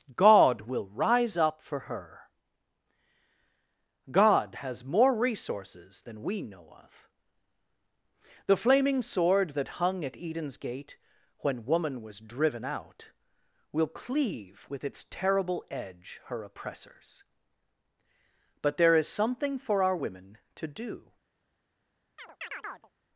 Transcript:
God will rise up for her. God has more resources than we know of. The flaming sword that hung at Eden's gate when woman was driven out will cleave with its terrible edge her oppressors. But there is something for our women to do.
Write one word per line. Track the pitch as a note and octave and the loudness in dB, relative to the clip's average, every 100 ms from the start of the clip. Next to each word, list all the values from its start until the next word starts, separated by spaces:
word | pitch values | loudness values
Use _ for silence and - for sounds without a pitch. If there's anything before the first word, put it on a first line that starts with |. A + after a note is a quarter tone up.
| - | -14
God | B2 G3 G#3+ D3 A2+ | 6 8 10 8 4
will | G#2+ B2 G2 | -4 -4 -4
rise | G#2 F3 B3 A#3+ F3+ | 0 2 4 2 2
up | D#3 - | 2 0
for | - C#3 | -8 -8
her. | - A2 E2 - - _ _ _ _ _ _ _ _ _ _ _ _ _ _ _ _ _ - | -4 -8 -8 -20 -20 _ _ _ _ _ _ _ _ _ _ _ _ _ _ _ _ _ -2
God | D3 G#3+ E3+ G2+ - | 4 6 4 0 -8
has | C3+ A2+ | -8 -8
more | B2 F3 C4+ | -2 2 4
resources | A3+ B3 A3 - G#2 G2 F2+ F2+ - | 4 0 -2 -4 -6 -8 -14 -12 -12
than | - G#2+ | -10 -8
we | C3 G#3+ | -6 -4
know | A#2+ F#2+ E2 - | -6 -12 -18 -20
of. | - - _ _ _ _ _ _ _ _ _ _ _ _ - - - | -20 -20 _ _ _ _ _ _ _ _ _ _ _ _ -20 -10 2
The | F#3+ | 2
flaming | A#3 C#4 C#4 C4+ | 6 4 4 0
sword | - F#3+ E3+ G3 F3+ | 0 2 4 4 2
that | C#3 C3+ - | -2 -4 -2
hung | F3+ F#3+ | -2 0
at | D3+ - | -6 -6
Eden's | F3 D#3+ D3+ - | -8 -6 -4 -6
gate | B2+ C3 C#3+ - _ _ _ _ | -6 -8 -10 -16 _ _ _ _
when | D3 B2 | -4 -4
woman | A2 E3 D#3 C3 | 0 0 0 -6
was | A2 G#2 | -10 -12
driven | A2 B2 D3+ A#2+ | -12 0 0 0
out | B2+ C3 E2 - - _ _ _ _ _ _ | -6 -6 -10 -20 -20 _ _ _ _ _ _
will | D3+ D#3 | -2 -2
cleave | - - C#4+ B3+ C3 F#2 G2 - | -2 -4 0 0 -2 -10 -18 -12
with | C3+ | -6
its | C#3 - | -4 -2
terrible | - - F#3+ G3 F3+ F3+ - | -4 0 2 2 0 -4 -6
edge | C#3 G2+ F2+ F2 - | -8 -8 -12 -16 -16
her | - A#2+ | -8 -8
oppressors. | G#2 - A2+ - - - - - _ _ _ _ _ _ _ _ _ _ _ _ _ _ | -8 -10 -8 -8 -8 -12 -14 -14 _ _ _ _ _ _ _ _ _ _ _ _ _ _
But | D3 D3 | -2 4
there | E3+ | 6
is | D#3+ D3+ | 6 4
something | - A3+ B3 C#4+ C4+ | 2 0 0 -4 -4
for | - G3+ | -2 0
our | F#3+ | 2
women | F#3 B2 F#2 F#2+ G2+ _ | 0 -4 -8 -18 -20 _
to | - D#3 | -10 -10
do. | C#3+ A#3+ A#2+ - _ _ _ _ _ _ _ _ _ _ - A4 C4+ F#4 F#4+ G4 F#3+ G#3 _ _ | -8 -10 -10 -14 _ _ _ _ _ _ _ _ _ _ -20 -20 -16 -14 -12 -12 -14 -20 _ _